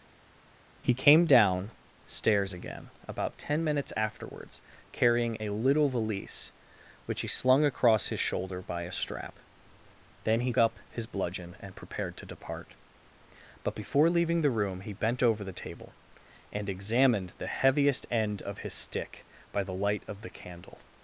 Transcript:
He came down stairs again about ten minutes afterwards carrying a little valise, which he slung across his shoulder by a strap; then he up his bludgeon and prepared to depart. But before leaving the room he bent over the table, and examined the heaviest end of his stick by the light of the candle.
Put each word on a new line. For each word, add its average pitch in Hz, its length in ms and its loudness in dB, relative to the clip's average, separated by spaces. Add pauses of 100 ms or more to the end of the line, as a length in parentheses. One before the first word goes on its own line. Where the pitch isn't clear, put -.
(840)
He 127 80 4
came 151 320 6
down 104 460 4 (340)
stairs 101 480 0
again 92 380 -10 (180)
about - 300 -4
ten 160 260 -2
minutes 147 320 -2
afterwards - 640 -6 (320)
carrying 120 460 2
a 107 160 -2
little 139 360 2
valise, 110 600 -2 (560)
which 113 140 -4
he 113 80 -4
slung 131 360 4
across 117 440 4
his - 100 -2
shoulder 95 480 -2
by 87 160 -4
a 87 100 -6
strap; - 440 -6 (880)
then 113 160 2
he 123 160 -2
up 113 220 2 (100)
his 110 180 -6
bludgeon 87 520 -4
and 95 160 -12
prepared 92 440 -8
to 98 80 -12
depart. - 500 -10 (880)
But - 100 -2
before 143 340 2
leaving 170 340 2
the 131 140 0
room 95 220 0
he 101 140 -8
bent 120 320 0
over 110 180 2
the 92 100 -6
table, 110 440 -10 (560)
and 104 160 -4
examined 104 720 2
the 92 100 -6
heaviest 139 600 2
end 107 340 0
of 101 160 -6
his - 160 -4
stick - 520 -4 (260)
by 101 120 0
the 92 100 -4
light 101 320 0
of 101 140 -8
the 95 100 -8
candle. - 520 -14 (220)